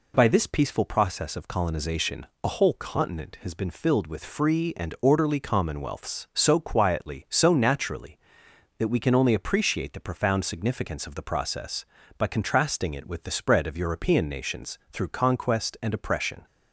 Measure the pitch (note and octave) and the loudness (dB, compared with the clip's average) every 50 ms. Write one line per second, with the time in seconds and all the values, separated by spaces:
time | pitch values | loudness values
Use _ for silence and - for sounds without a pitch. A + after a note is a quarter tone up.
0 | _ _ - - A#2+ A2+ C3+ A3+ - - - - D3 - - - G2+ _ - A2 | _ _ 4 6 6 6 6 4 2 0 0 0 0 2 2 -2 -2 _ 2 2
1 | G#2 F#2 - - D#2+ D2+ - F2 - - - F#2 F2 E2+ D#2+ D#2 D2 E2 E2 D#2+ | 2 2 0 -6 -8 -6 -6 -10 -10 -4 -2 0 0 0 0 -2 -2 -2 -2 -2
2 | - - - - - _ _ _ - - - - G3 F3+ - _ - - - C#3+ | -2 -4 -4 -8 -12 _ _ _ -6 -6 2 4 4 4 4 _ -10 -4 -2 -2
3 | - - F2 D#2+ D2 - - - - F2+ E2 - G2+ F2+ - - - E3 D3 A2 | -2 -2 -4 -8 -8 -10 -14 -10 -10 -8 -6 -4 -4 -4 -4 -2 0 2 2 2
4 | E2 D2+ D#2 D#2 - - - - D3+ D#3 D#3+ E3 E3 E3+ - - E2+ E2 - _ | 0 -2 -10 -10 -10 -12 -4 -2 0 2 2 0 -2 -4 -4 -4 -6 -6 -6 _
5 | - C3+ D3 D#3 D#3 D3+ D3+ C#3 - - A#2+ G2+ E2+ D#2+ D2 D2 C#2+ A#1 G1+ - | 4 4 4 4 4 0 0 -4 -2 0 0 0 0 0 -4 -6 -6 -8 -8 -10
6 | - - - - - _ _ - - - D3+ E3+ - - - A2+ G#2 F#2+ F2 - | -10 -12 -12 -12 -14 _ _ 0 4 4 4 4 2 0 2 2 4 4 2 0
7 | - D2+ C#2+ C2+ - _ - - - E3+ F3 C#3 A2+ A#2+ C#3+ - - - D2 - | -2 -8 -10 -12 -10 _ 0 4 4 6 6 6 4 4 2 0 -2 -6 -6 -8
8 | - D2+ - _ _ _ _ - _ - - _ _ _ _ _ A2+ G#2 A#2+ A#2+ | -10 -14 -20 _ _ _ _ -20 _ -20 -20 _ _ _ _ _ -2 0 0 0
9 | - C3 B2 B2+ C3 B2+ A2+ G2 _ - - G#3+ G#3 - - - C#2 C#2+ - D#2 | 2 4 4 6 6 4 4 2 _ 0 0 0 0 0 -2 -2 -6 -6 -8 -10
10 | _ - F2 - - G2 F#2+ F#2+ F2+ - - E2+ F#2 A#2 B2+ - - - D3+ - | _ -8 -4 -2 0 2 2 0 0 -4 -6 -2 -2 -4 -2 -2 -6 -8 -6 -10
11 | - - C#2+ - - - E2 D2 - - - - - - - - - _ _ - | -10 -10 -10 -10 -6 -4 -2 -2 -2 -4 -6 -8 -8 -8 -10 -10 -12 _ _ -20
12 | - _ - _ A2 G2+ - A2+ G#2 - - C3 D3+ C#3+ - - - E2+ D2 C#2 | -20 _ -4 _ -4 -2 -2 -2 -2 2 2 2 2 2 -2 -4 -4 -4 -4 -6
13 | - - F2 - _ - - - - - A#2+ E2+ D2 D#2 C#2+ E2 F2 E2 E2 - | -8 -8 -8 -8 _ -8 -8 -4 2 4 4 4 2 -2 -4 -2 -2 -2 -2 -2
14 | - - F3 C3 E2 D2 C#2 C2+ C2 - - - A1 - - _ _ _ - - | 0 2 2 2 2 0 -4 -6 -8 -8 -10 -10 -12 -14 -14 _ _ _ -6 -6
15 | F#2+ E2+ - - B2+ B2+ B2+ - - - A2+ A2 - - - - - A2+ G#2+ G#2 | -6 -6 -2 0 2 2 2 0 0 -2 -2 -2 -2 -6 -10 -6 -4 -4 -4 -4
16 | - - F2 - - - G2 - - _ _ _ _ _ | -2 -2 -2 -2 -2 -6 -8 -10 -18 _ _ _ _ _